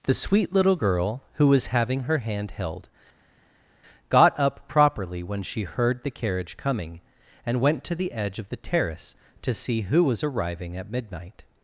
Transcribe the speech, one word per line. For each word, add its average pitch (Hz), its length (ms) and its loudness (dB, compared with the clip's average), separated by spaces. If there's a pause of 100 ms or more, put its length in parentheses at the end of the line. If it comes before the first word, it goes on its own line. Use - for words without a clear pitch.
The 131 80 4
sweet - 360 0
little 190 260 4
girl, 101 580 0
who 147 160 4
was 135 180 4
having 123 360 0
her 147 160 -2
hand 104 320 -4
held, 85 360 -6 (1200)
got 131 320 6
up - 300 -2
properly 110 560 2
when 101 180 -4
she 104 220 -4
heard 123 400 -2
the 139 80 -2
carriage 92 460 -4
coming, 85 440 -4 (420)
and 120 160 -2
went 139 260 2
to 175 100 -4
the 180 160 -4
edge 104 260 -4
of 104 120 -8
the 120 80 -6
terrace - 580 -4 (260)
to 120 140 -2
see 113 260 -2
who 117 220 2
was 127 200 0
arriving 87 540 -4
at 95 140 -8
midnight. 98 520 -8 (200)